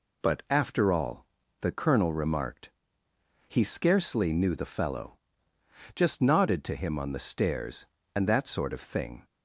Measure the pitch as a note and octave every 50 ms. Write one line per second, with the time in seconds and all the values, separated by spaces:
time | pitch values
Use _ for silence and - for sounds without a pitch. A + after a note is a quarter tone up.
0 | _ _ _ _ - F#2+ D#2 - - _ C#3 D3 C3+ - - - G#2+ G2 F2+ E2
1 | C#2+ A#1+ A1+ - _ _ _ _ _ _ _ _ - F#2 - - - D#3+ C#3+ A2+
2 | F#2 E2 D#2+ D#2 D2+ D#2+ D#2+ D2+ C2+ A#1+ - _ - - _ _ _ _ _ _
3 | _ _ _ _ _ _ _ _ _ _ - B2+ G#2+ - - - - E3+ F#3+ G3+
4 | F3 - - A#2 G2 E2 D#2+ E2 F#2+ F#2+ D#2+ D2 D#2 - - - F2+ D2 C2 A#1
5 | A1 - _ _ _ _ _ _ _ _ _ _ _ _ _ - - - - -
6 | F3 E3 - - B2+ B2+ D3+ F#3 G3 B2+ G2 D#2 - - E2 B1 F2 E2+ D#2 D2
7 | C#2 C#2 C2+ C2+ - - - - G#2 F2 C#2+ B1 A#1 A1+ A#1+ - - _ _ _
8 | _ _ _ G2+ G2 F#2+ A2 B2+ - - - - D2 C2+ C2 C2 - - - F#2+
9 | C2 A#1 A#1+ - - _ _ _